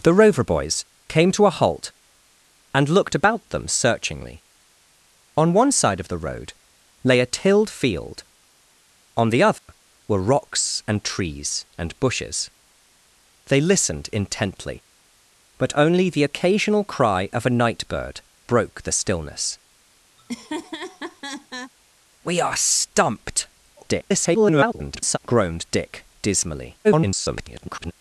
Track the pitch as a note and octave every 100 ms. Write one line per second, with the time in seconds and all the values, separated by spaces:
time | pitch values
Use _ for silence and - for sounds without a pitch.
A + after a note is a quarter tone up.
0 | D#3+ F#3 A3 D3 A2 D#2+ D2 - - _
1 | - D#3 F3 F#3 G3+ - G#2 D2 - _
2 | _ _ _ _ _ _ _ C#3 C#3+ F#3
3 | - D#3 G3+ A#3 _ D2+ A#1+ - B2+ G#2+
4 | - C#2+ A#1+ B1+ _ _ _ _ _ _
5 | _ _ _ - E3 F3+ C#4 - A2+ F#2+
6 | F2+ F2 D#2 A#1 - - _ _ _ _
7 | B2+ B2 B2+ - G3 G3+ G#3+ - C3+ E2
8 | A1+ - _ _ _ _ _ _ _ _
9 | _ - A2+ A#2+ G#3+ - - _ _ _
10 | - G2+ F#2+ C#3 - - - - - G#2
11 | - - F2 C#2+ D2 - - - E2 -
12 | C3 - G#1+ - - _ _ _ _ _
13 | _ _ _ _ - C#3 D#3+ G3 - D2+
14 | D2 G#2+ G2 - G2+ - D2 C2 _ _
15 | _ _ _ _ _ _ - - D3+ F3+
16 | F#3 D3 C#3+ - F3+ G3+ G#3+ G#3 G3+ -
17 | A#2 F#2 G2 A#2+ B2+ A#2+ A#2 - - D2
18 | B1+ - _ _ - A#2+ G2+ - - -
19 | - F2+ D2 - - - _ _ _ _
20 | _ _ _ A#3+ - D#4 - D#4 F4 -
21 | E4 _ C#4 C4+ _ B3+ C4 _ _ _
22 | _ _ E3 F3 A#2 - - - - -
23 | E3 G#2 - - - _ _ _ - G#2+
24 | - F#3 - F3 G#3+ D3+ A3+ - C#2 -
25 | - - - A#2+ F2+ E2+ - G2 - -
26 | _ _ G#2+ F#2 E2+ C#2+ B1 - G#3+ E3+
27 | G2+ F#2 - A#1 - - - - F2 -